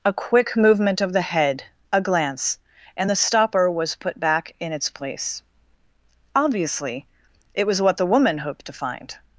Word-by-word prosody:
A 200 Hz, -, +2 dB
quick 240 Hz, +3 st, +1 dB
movement 210 Hz, -3 st, +5 dB
of 195 Hz, -2 st, -1 dB
the 195 Hz, -, +3 dB
head, 155 Hz, -6 st, 0 dB, 0.3 s
a 195 Hz, -, +4 dB
glance, 165 Hz, -9 st, 0 dB, 0.4 s
and 190 Hz, +2 st, 0 dB
the 200 Hz, -, +2 dB
stopper 220 Hz, -4 st, +4 dB
was 165 Hz, -2 st, -2 dB
put 185 Hz, -, -6 dB
back 160 Hz, +1 st, 0 dB
in 165 Hz, -1 st, -7 dB
its 150 Hz, -3 st, -2 dB
place. 135 Hz, -1 st, -6 dB, 0.9 s
Obviously, 255 Hz, -, -1 dB, 0.5 s
it 205 Hz, +1 st, 0 dB
was 195 Hz, -2 st, +1 dB
what 190 Hz, -1 st, +3 dB
the 185 Hz, -, +1 dB
woman 225 Hz, -, +3 dB
hoped 145 Hz, -1 st, -8 dB
to -, -, -11 dB
find. -, -, -8 dB
185 Hz, 165 wpm, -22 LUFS, 160-205 Hz, 0.9 s, movement